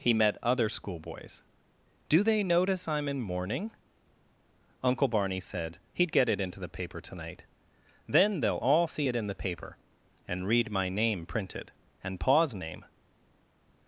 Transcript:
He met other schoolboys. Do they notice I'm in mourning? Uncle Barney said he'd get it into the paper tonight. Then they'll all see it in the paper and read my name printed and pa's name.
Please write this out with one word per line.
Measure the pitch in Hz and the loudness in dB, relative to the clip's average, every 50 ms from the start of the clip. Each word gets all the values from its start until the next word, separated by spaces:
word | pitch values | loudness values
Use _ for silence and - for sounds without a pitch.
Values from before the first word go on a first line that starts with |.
He | - 123 113 | 4 4 4
met | 110 110 107 101 - | 6 4 4 2 2
other | - 117 127 123 113 | 0 0 2 2 2
schoolboys. | 107 - - - 104 90 82 78 85 80 - - - - - _ _ _ _ _ _ _ _ _ _ _ _ _ | 0 -2 -6 -6 -6 -6 -6 -6 -8 -8 -8 -10 -14 -16 -18 _ _ _ _ _ _ _ _ _ _ _ _ _
Do | _ 143 175 208 | _ 2 4 4
they | 220 220 214 | 4 2 2
notice | 202 180 175 175 185 190 190 185 - | 2 4 4 4 4 2 0 -2 -2
I'm | 170 151 147 147 143 | -2 -2 -2 0 -2
in | 139 139 | -2 -2
mourning? | 117 95 90 90 92 92 113 151 202 220 - _ _ _ _ _ _ _ _ _ _ _ _ _ _ _ _ _ _ _ _ _ | -2 -2 -2 -2 0 -2 -2 -2 -4 -6 -8 _ _ _ _ _ _ _ _ _ _ _ _ _ _ _ _ _ _ _ _ _
Uncle | - 127 131 - 139 123 | 0 0 2 2 2 2
Barney | 113 104 98 95 95 92 | 4 2 2 2 -2 -4
said | - - - 90 82 82 82 - _ _ | -4 -4 -4 -4 -4 -4 -6 -10 _ _
he'd | _ - 175 165 - | _ 0 0 2 4
get | 147 127 113 | 2 4 4
it | 107 95 | 2 0
into | 95 90 - 98 | -2 -4 -4 -8
the | 92 87 - | -8 -8 -6
paper | - 90 87 - 85 | -8 -8 -6 -8 -10
tonight. | - - 98 87 80 82 82 - - _ _ _ _ _ _ _ _ _ _ _ _ | -10 -8 -10 -8 -8 -10 -10 -12 -18 _ _ _ _ _ _ _ _ _ _ _ _
Then | - 113 156 196 214 208 165 | 0 4 4 4 4 2 2
they'll | 120 104 92 - - | 2 2 2 2 2
all | 123 147 165 175 | 4 4 4 4
see | 156 - - 147 | 0 -2 -2 -2
it | 135 117 | 0 0
in | 120 107 | -2 -2
the | 101 98 - | -2 -4 -4
paper | - 95 87 - - - - _ _ _ _ _ _ _ _ _ _ | -4 -4 -4 -4 -8 -14 -14 _ _ _ _ _ _ _ _ _ _
and | - 90 92 92 98 | -6 -4 -2 0 2
read | 117 120 113 113 | 2 2 2 2
my | 107 95 92 92 | 0 0 0 0
name | 92 104 113 113 107 87 82 | 0 0 0 0 -2 -4 -6
printed | - - 113 95 92 - - - - _ _ _ _ _ _ - | -4 -4 -4 -4 -4 -8 -10 -10 -12 _ _ _ _ _ _ -8
and | 98 95 90 | -8 -6 -2
pa's | - 131 135 156 165 147 113 | 2 2 4 4 2 0 -2
name. | 95 82 80 85 92 - - _ _ _ _ _ _ _ _ _ _ _ _ _ _ _ _ _ _ _ | -6 -8 -8 -10 -12 -14 -20 _ _ _ _ _ _ _ _ _ _ _ _ _ _ _ _ _ _ _